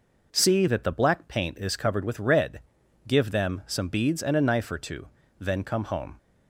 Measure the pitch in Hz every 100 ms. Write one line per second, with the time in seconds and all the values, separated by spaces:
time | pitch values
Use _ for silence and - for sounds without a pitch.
0 | _ _ _ - 190 190 180 113 95 82
1 | 135 170 - 113 85 - 98 - 117 101
2 | 98 117 104 156 73 - - _ _ _
3 | - 131 117 107 92 92 - - 92 107
4 | 127 160 - - 135 117 - 82 - 73
5 | - _ _ _ 95 95 98 113 104 87
6 | 55 - _ _